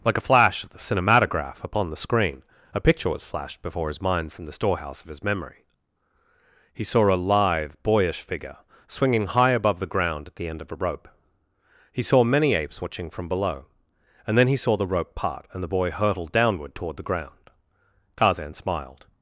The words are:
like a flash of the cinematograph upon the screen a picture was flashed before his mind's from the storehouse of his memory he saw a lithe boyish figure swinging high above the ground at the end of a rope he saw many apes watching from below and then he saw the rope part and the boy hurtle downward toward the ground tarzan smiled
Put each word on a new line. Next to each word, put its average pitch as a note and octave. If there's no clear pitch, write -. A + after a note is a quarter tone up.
like A2+
a -
flash A#2
of F#2+
the -
cinematograph F#2
upon F#2+
the D#2
screen F2+
a G#2
picture D#3
was -
flashed -
before E2
his D2+
mind's F2
from -
the D2+
storehouse D2+
of E2
his D2+
memory G2
he A2
saw G2+
a F2+
lithe F2+
boyish G2+
figure D2
swinging A#2
high B2
above G#2
the F2+
ground E2
at -
the E2+
end D#2+
of D#2+
a D#2+
rope E2
he B2
saw B2
many C#3
apes D#2
watching E2+
from F2
below F2
and A2
then B2+
he C3+
saw A2+
the G2
rope F2
part C#2
and F#2
the F2
boy F2+
hurtle F2+
downward G2+
toward E2
the E2
ground -
tarzan F2
smiled C#2+